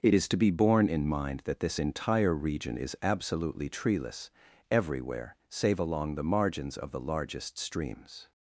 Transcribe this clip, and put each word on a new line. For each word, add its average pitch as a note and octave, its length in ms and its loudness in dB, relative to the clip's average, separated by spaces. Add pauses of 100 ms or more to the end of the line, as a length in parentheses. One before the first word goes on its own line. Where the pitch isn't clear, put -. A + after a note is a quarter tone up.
It G2+ 140 8
is F#2+ 160 4
to A2 80 4
be G#2 120 6
borne G#2+ 380 6
in D2+ 180 2
mind C#2+ 380 -2
that - 160 -4
this - 200 -2
entire F#2 560 2
region D2 440 -2
is C2+ 240 -6
absolutely E2+ 680 -2
treeless D2+ 640 -2 (400)
everywhere C2 680 -2 (140)
save G2+ 300 2
along D#2 340 -2
the D2 160 -2
margins F2 480 0
of - 140 -10
the C2+ 80 -6
largest C#2+ 580 -6
streams. - 720 -8 (240)